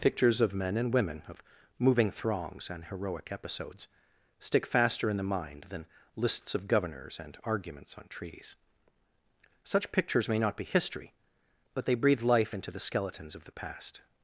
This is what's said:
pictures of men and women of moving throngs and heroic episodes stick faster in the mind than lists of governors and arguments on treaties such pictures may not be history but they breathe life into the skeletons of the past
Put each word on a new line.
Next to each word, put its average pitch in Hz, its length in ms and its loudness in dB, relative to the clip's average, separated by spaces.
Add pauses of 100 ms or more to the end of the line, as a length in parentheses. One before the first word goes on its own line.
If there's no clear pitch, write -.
pictures 120 400 4
of 101 120 4
men 95 240 0
and 117 160 0
women 85 340 2
of - 160 -14 (340)
moving 120 320 6
throngs 87 640 -4
and 85 140 -10
heroic 95 460 -6
episodes 85 560 -8 (520)
stick - 260 2
faster 120 460 4
in 101 60 0
the 98 60 -2
mind 82 460 -4
than 87 160 -8 (300)
lists - 400 0
of 98 120 -2
governors 80 520 0
and 73 240 -14
arguments 92 540 -6
on - 120 -16
treaties - 460 -12 (1080)
such - 280 0
pictures - 360 2
may 110 120 2
not 110 180 0
be 104 60 -6
history - 500 -2 (600)
but 127 100 -2
they 131 80 2
breathe 123 300 4
life 117 320 4
into 95 180 -6
the 98 80 -8
skeletons 92 560 -4
of 85 80 -14
the - 80 -16
past - 480 -10 (240)